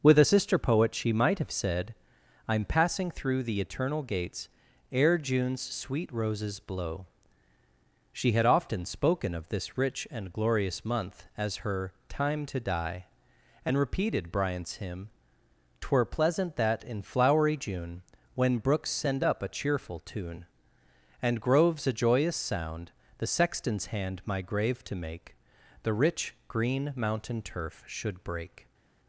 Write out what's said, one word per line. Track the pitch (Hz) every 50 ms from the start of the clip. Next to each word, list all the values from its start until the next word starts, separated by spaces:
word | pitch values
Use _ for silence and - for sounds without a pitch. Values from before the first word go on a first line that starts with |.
| -
With | 151 151
a | 147
sister | 147 - 202 202 - - 208 -
poet | - - 117 107 113 113 -
she | - - 117
might | 110 110 120 151 196 190
have | 143 -
said | - - - 95 87 87 92 110 113 _ _ _ _ _ _ _ _ _ _
"I'm | - 110 110
passing | 104 - - 160 165 175 - - 185 175
through | - - - 131 131 131
the | 123 117 107 101
eternal | 95 - - - 131 135 151 156
gates, | 139 117 104 90 90 87 - - - - _ _ _ _ _ _ _ _
Ere | 127 127 139 165 175
June's | 170 147 131 127 127 127 127 131 123
sweet | - - - - - - 131 156 180 -
roses | 131 117 110 110 107 104 107 104 98 -
blow." | _ - 95 90 87 82 82 95 95 - _ _ _ _ _ _ _ _ _ _ _ _ _ _ _ _ _ _ _ _
She | _ - - 123
had | 107 117 113
often | 117 135 175 - - - 92 87
spoken | - - - - 151 180 - - 95 85
of | 82 82 _
this | - 95 - - -
rich | - 131 135 - - - -
and | 156 - 98 92
glorious | - 110 107 113 113 107 98 92 - - -
month | 110 120 113 95 87 - - - - _
as | - 104 104 - - -
her | 107 98 95 95 90 _ _ _ _
"time | - - 143 143 151 151
to | 147 143 - 131
die," | 117 101 90 85 82 82 87 90 - _ _ _ _ _ _ _ _ _ _ _ _
and | - 131 139
repeated | 143 - - - 202 220 165 107 85 85
Bryant's | - 101 98 92 90 90 87 - -
hymn, | - 104 90 87 92 98 107 _ _ _ _ _ _ _ _ _ _ _ _ _ _
"'Twere | - - 143 131 117
pleasant | - - - 156 170 165 - 185 175 -
that | - 113 110 113 -
in | - 131 117 101
flowery | 95 - - 127 123 135 147 156 151 151 156
June, | 147 - - 95 90 85 85 85 90 - _ - _ _ _ _
When | 123 127 127 123 117
brooks | - 135 147 160 - -
send | - - - 143 135 135
up | 160 165 - - 101
a | 95
cheerful | - - - 143 147 135 - - 87 80
tune, | _ - - 110 92 85 85 85 87 _ _ _ _ _ _ _ _ _ _ _ _ _ _ _
And | - 120 120 113
groves | - 123 127 147 170 170 165 151 -
a | 139
joyous | 120 - 120 117 120 135 151 170 160
sound, | - - - 110 87 82 80 80 82 87 - _ _ _ _ - -
The | 113 -
sexton's | - - 170 170 - - - 127 107 101 -
hand | - - 104 95 95 95 92 -
my | 113 98 95
grave | 92 - 104 101 107 120 127 - -
to | - 104
make, | 90 85 80 82 85 _ - - _ _ _ _ _ - - - - -
The | 113
rich, | 107 104 135 170 - - - - - _ _ _
green | - 110 113 123 131 135 139 147 131
mountain | 127 113 107 110 110 - - 117 113
turf | 107 - - 95 82 80 - - -
should | - - - - 107 92 92 _
break." | - 87 85 82 - _ - - _ _ _ _ _ _ _ _